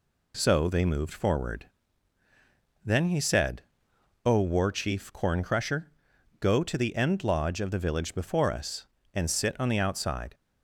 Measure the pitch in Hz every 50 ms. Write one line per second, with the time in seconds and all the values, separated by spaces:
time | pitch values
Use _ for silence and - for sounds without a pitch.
0 | _ _ _ _ _ _ - - - 120 95 76 80 90 95 87 90 87 78 71
1 | 78 78 - - - 104 80 69 64 58 55 - - _ _ _ _ _ _ _
2 | _ _ _ _ _ _ _ _ _ _ _ _ _ _ _ _ _ 104 107 131
3 | 165 180 175 151 - - - 104 76 64 64 60 _ _ _ _ _ _ _ _
4 | _ _ _ _ _ 123 117 107 98 87 85 90 90 104 - - - 104 98 95
5 | - - _ - - 92 85 87 90 - - 113 - - 143 151 170 _ _ _
6 | _ _ _ _ _ _ _ _ - 95 104 127 170 - - 135 123 113 - 110
7 | 123 151 190 196 - 110 87 78 76 85 90 95 104 95 104 95 87 82 78 82
8 | 85 - - 95 85 - - 165 151 95 60 - - - - - - _ _ _
9 | _ _ _ 98 87 82 - - - 107 - - 127 123 113 104 98 98 98 -
10 | - 92 67 60 58 - - _ _ _ _ _